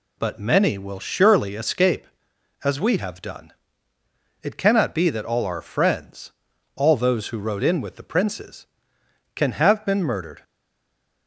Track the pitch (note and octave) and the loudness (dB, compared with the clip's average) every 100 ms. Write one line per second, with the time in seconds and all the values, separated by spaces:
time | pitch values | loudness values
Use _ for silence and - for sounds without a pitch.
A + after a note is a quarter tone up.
0 | _ _ A2 - G#2 E3 G3+ G2 G2 G2 | _ _ -6 -4 0 2 2 -2 -8 -8
1 | - - G3+ F#3+ G2+ G2+ - - F#3 B2+ | -8 4 6 6 2 -6 -6 2 2 2
2 | - _ _ _ _ _ C#3 C#3 G#3 D#3+ | -8 _ _ _ _ _ -4 0 0 0
3 | G2 F2 G2+ - D2+ _ _ _ _ _ | -4 -8 -10 -12 -16 _ _ _ _ _
4 | _ _ _ _ D3 - G3 A#3+ B2+ D#3 | _ _ _ _ -10 0 4 4 2 0
5 | F3 A2 G#2 A#2+ G2+ F2 - - F3 F#2+ | 0 0 -2 -2 -2 -4 -6 0 0 0
6 | D2 - - _ _ _ _ - C#3+ C3 | -6 -20 -20 _ _ _ _ 0 2 4
7 | B2+ A#2 - A2 G#2+ G2+ C3+ F3+ G2+ - | 2 0 -4 -6 -4 0 0 0 -4 -12
8 | - - G#3 - - - - _ _ _ | -2 0 0 -4 -14 -18 -20 _ _ _
9 | _ _ _ - C#3 G2 E3 A3 - G3 | _ _ _ -2 -2 2 2 2 0 -2
10 | D#3+ G2+ E2 D2+ _ _ _ _ _ _ | -2 -4 -6 -16 _ _ _ _ _ _
11 | _ _ | _ _